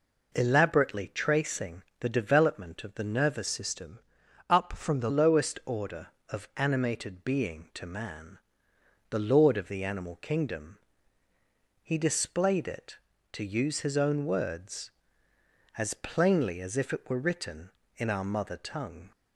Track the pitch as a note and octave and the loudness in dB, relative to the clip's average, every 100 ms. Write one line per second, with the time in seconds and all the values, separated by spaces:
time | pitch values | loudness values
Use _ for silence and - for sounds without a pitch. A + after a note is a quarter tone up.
0 | _ _ _ - B2 C#3 E3 D#3 C3+ G#2 | _ _ _ 0 4 6 6 4 2 -2
1 | F#2 - - D3+ D#3 - F#2+ F2 _ _ | -8 -4 2 2 0 -8 -8 -10 _ _
2 | A#2+ A#2+ G#2 C#3+ D#3+ - F2 - G#2 - | -2 -2 4 6 6 2 -12 -12 -12 -6
3 | G#2 A2+ D3 C3+ G2 - - - D#2+ G2+ | -2 0 0 0 -6 -6 -6 -8 -12 -16
4 | _ _ _ - - F3 - - - C#3+ | _ _ _ -20 2 2 2 -8 0 0
5 | A#2 C#3 D#3+ D#3+ C#3 - - A2+ G2+ E2+ | 2 6 6 6 2 -6 -6 -4 -4 -8
6 | - _ _ G#2+ - - C#3 C3 B2 A2+ | -14 _ _ -10 -8 -2 0 2 0 -2
7 | A2+ F#2 - C#3 G2+ D#2+ E2+ - F2 G2 | -8 -6 -2 0 -2 -6 -14 -12 -10 -8
8 | A2 D#2 D#2+ F#2 _ _ _ _ _ _ | -8 -10 -16 -20 _ _ _ _ _ _
9 | _ A2 G#2+ C#3 D3+ G#2+ F2+ G2 F#2+ G2+ | _ -4 4 6 6 4 -4 -4 -4 -4
10 | F2 E2+ - D#3 C#3 E2 D2+ - _ _ | -8 -12 -4 -2 -2 -6 -10 -20 _ _
11 | _ _ _ _ _ _ _ _ - D#3+ | _ _ _ _ _ _ _ _ -4 0
12 | D#3 - - - F#3+ F#3+ - - - - | 0 0 -2 0 2 2 -2 -10 -14 -20
13 | _ _ _ - G2+ G#2+ C#3+ D3 D3 C#3+ | _ _ _ -10 -4 0 0 -2 -2 0
14 | C#3+ D3 C#3+ F#3 G2 E2+ F2+ - - _ | 2 0 0 -2 -2 -6 -10 -14 -14 _
15 | _ _ _ _ _ _ _ - G#2+ - | _ _ _ _ _ _ _ -6 -6 -6
16 | - - F3+ F#3 A2 F2 F#2 A#2+ C3 D#3 | -6 2 4 4 2 -2 -4 -4 -2 -6
17 | - B2+ D#3 F3 - D#2 F2+ _ _ - | -4 -2 -2 -4 -8 -12 -16 _ _ -6
18 | A2+ G2 G2 G#2 G2 G#2+ - D#3 B2+ E2 | -2 -2 -2 -2 -4 -8 -8 -8 -8 -12
19 | F#2 _ _ | -18 _ _